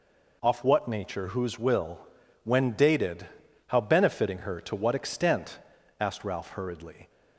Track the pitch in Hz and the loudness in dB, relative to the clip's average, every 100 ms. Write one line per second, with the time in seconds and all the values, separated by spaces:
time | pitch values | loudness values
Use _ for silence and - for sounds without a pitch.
0 | _ _ _ _ 117 - 127 151 - 110 | _ _ _ _ 0 2 4 4 2 -6
1 | 92 98 90 117 120 - 123 113 82 87 | -4 -6 -4 -2 -4 0 2 2 0 -10
2 | - _ _ _ 110 127 131 110 147 151 | -18 _ _ _ 0 2 2 4 4 4
3 | 95 87 90 - _ _ _ 123 107 165 | 0 -4 -14 -20 _ _ _ 0 4 4
4 | 196 - 101 90 104 87 - 101 110 135 | 4 2 -2 -2 -6 -8 -6 -2 0 -2
5 | - - 175 120 80 - - _ _ _ | -6 -2 0 0 -4 -18 -20 _ _ _
6 | 104 - 101 87 - - 92 85 82 - | -4 -4 -6 -6 -8 -8 -8 -10 -14 -18
7 | - _ _ | -20 _ _